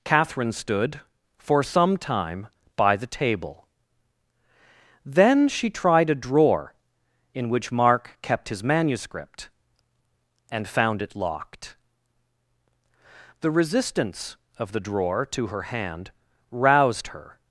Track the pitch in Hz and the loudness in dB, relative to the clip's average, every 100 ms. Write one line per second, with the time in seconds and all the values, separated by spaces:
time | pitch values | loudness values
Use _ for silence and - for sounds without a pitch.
0 | - 151 160 - 117 - - 101 127 147 | 2 2 2 -2 -4 -4 -2 -2 -2 -4
1 | _ _ _ _ - 147 135 180 175 196 | _ _ _ _ 0 0 2 2 2 0
2 | - 110 82 90 107 _ _ - 101 101 | -2 -4 -4 -8 -12 _ _ 2 2 2
3 | 120 - 131 104 82 - _ _ _ _ | -2 -4 -2 -2 -6 -14 _ _ _ _
4 | _ _ _ _ _ _ _ _ _ _ | _ _ _ _ _ _ _ _ _ _
5 | 139 147 214 277 285 - 226 - 185 165 | -2 4 6 6 2 0 -6 -2 2 4
6 | 160 139 123 143 151 85 71 _ _ _ | 2 -2 0 4 4 2 -4 _ _ _
7 | _ _ _ 131 120 120 - 120 120 120 | _ _ _ -8 -2 -4 -2 2 4 4
8 | - _ - 120 - 104 120 160 160 120 | -2 _ -4 -4 -2 -6 0 0 0 -2
9 | - 85 69 - - _ _ _ _ _ | -6 -12 -14 -18 -20 _ _ _ _ _
10 | _ _ _ _ _ 110 104 - 113 107 | _ _ _ _ _ -8 -2 0 0 0
11 | 101 101 90 76 - - - - _ _ | -6 -6 -6 -6 -12 -16 -20 -20 _ _
12 | _ _ _ _ _ _ _ _ _ _ | _ _ _ _ _ _ _ _ _ _
13 | _ - - _ 160 160 160 226 - - | _ -20 -20 _ 0 0 2 0 0 -2
14 | 113 - - - _ - 104 110 98 101 | -2 -6 -14 -16 _ -10 -6 -6 -4 -2
15 | 90 98 139 - 110 104 90 120 95 82 | 0 -2 -4 -6 -6 -6 -8 -6 -6 -8
16 | 95 _ _ _ _ 120 135 143 135 107 | -14 _ _ _ _ 2 6 6 4 0
17 | - 80 - _ _ | -10 -16 -18 _ _